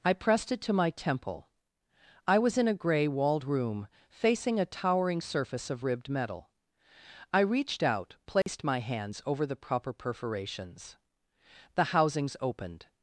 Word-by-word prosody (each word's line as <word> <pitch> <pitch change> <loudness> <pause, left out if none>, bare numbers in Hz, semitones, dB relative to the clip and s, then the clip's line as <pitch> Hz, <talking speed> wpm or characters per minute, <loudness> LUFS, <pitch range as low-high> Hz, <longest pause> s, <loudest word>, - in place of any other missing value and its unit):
I 180 - +5
pressed 220 +5 +2
it 255 - -1
to 215 - 0
my 180 -4 +4
temple... 140 -5 -4 0.8
I 190 +2 +8
was 235 +2 +3
in 250 -2 +4
a 220 - +3
grey 165 -5 +2
walled 145 +1 +1
room, 120 -7 -2 0.2
facing 230 0 +2
a 185 - +3
towering 180 -1 +1
surface 135 -6 -4
of 135 -1 -5
ribbed 125 0 -2
metal. 130 -6 -4 0.8
I 190 - +7
reached 240 +8 +2
out, - - 0
placed 195 -3 0
my 135 -4 +1
hands 105 -4 -6
over 145 +2 0
the 135 - -5
proper 125 +1 -3
perforations. 105 -6 -7 0.8
The - - +5
housings 150 -4 +2
opened. 95 -10 -6
145 Hz, 150 wpm, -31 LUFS, 125-185 Hz, 0.8 s, I